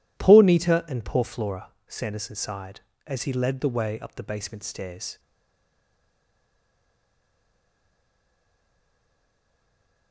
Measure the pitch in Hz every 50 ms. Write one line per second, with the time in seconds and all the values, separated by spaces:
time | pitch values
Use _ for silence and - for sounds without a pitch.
0 | _ _ _ _ - 180 202 220 208 185 175 165 - 175 170 170 170 165 139 120
1 | 107 - - 131 117 - - - 110 101 95 90 - - _ _ _ _ - -
2 | - 107 104 107 - - 110 - - - 101 98 95 95 98 - _ _ _ _
3 | _ - 139 123 - 143 123 127 123 127 135 131 - 135 120 117 110 107 107 113
4 | - - _ - 104 - 107 104 - - - 104 - - - - 98 92 90 92
5 | - - - _ _ _ _ _ _ _ _ _ _ _ _ _ _ _ _ _
6 | _ _ _ _ _ _ _ _ _ _ _ _ _ _ _ _ _ _ _ _
7 | _ _ _ _ _ _ _ _ _ _ _ _ _ _ _ _ _ _ _ _
8 | _ _ _ _ _ _ _ _ _ _ _ _ _ _ _ _ _ _ _ _
9 | _ _ _ _ _ _ _ _ _ _ _ _ _ _ _ _ _ _ _ _
10 | _ _